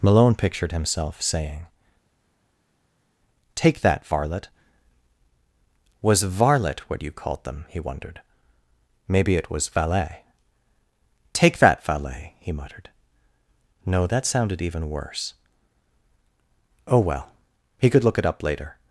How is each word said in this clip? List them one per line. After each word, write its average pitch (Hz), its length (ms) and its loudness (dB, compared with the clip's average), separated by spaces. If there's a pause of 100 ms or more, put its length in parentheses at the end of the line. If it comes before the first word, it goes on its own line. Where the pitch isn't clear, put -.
Malone 110 320 8
pictured 90 380 -2
himself 80 500 -4
saying: 76 460 -6 (1900)
"Take - 260 2
that, 80 260 0
varlet." 78 440 -4 (1500)
Was 104 200 4
varlet 101 580 0 (100)
what - 120 -6
you 73 100 -8
called - 320 -8
them? 71 260 -10
he 87 100 -8
wondered. 71 400 -12 (880)
Maybe 95 280 2
it - 140 -4
was 76 200 -6
valet. 80 540 -2 (1080)
"Take - 260 4
that, 98 260 4
valet," 71 560 -6
he - 100 -10
muttered. 71 400 -10 (960)
No, 92 220 0
that 120 180 -2
sounded 104 340 -2
even 82 300 -6
worse. - 440 -10 (1500)
Oh, 127 120 4
well, 76 280 -2 (500)
he 127 120 4
could 120 140 4
look 113 140 2
it 90 80 -2
up - 160 -4
later. 71 360 -6 (140)